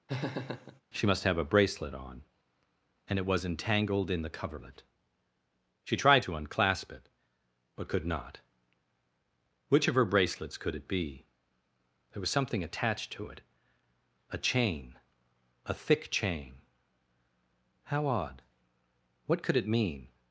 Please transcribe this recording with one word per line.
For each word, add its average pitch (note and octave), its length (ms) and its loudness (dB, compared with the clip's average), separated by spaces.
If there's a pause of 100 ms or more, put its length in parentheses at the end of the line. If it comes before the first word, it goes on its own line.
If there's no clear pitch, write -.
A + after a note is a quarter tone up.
(920)
She - 140 0
must F#2+ 180 2
have F2+ 140 4
a D#2 60 0
bracelet D#2 500 4
on, C2 280 -12 (880)
and G2 100 0
it F#2+ 60 -2
was F#2 220 2
entangled G2 640 0
in F2 100 0
the D#2 80 -6
coverlet! D2+ 540 -10 (1000)
She A2 120 0
tried C#3 260 8
to F2 120 -4
unclasp F#2+ 580 0
it, - 180 -18 (680)
but F2+ 120 -8
could E2+ 200 -2
not: - 320 -6 (1300)
which C#3+ 200 4
of C3 60 0
her B2+ 100 4
bracelets F#2 540 0
could E2+ 160 -4
it D2+ 140 -10
be? D#2 400 -4 (880)
There G#2+ 60 -8
was F#2 120 -4
something B2 320 0
attached - 480 -4
to - 160 -10
it! - 140 -16 (920)
a E2+ 80 -6
chain D#2+ 580 -2 (680)
a - 80 -2
thick - 340 0
chain! D2 460 -4 (1300)
How D3 240 -2
odd! D#2+ 340 -2 (840)
What F3 180 0
could C#3+ 140 2
it G2+ 100 2
mean? F2+ 400 0 (240)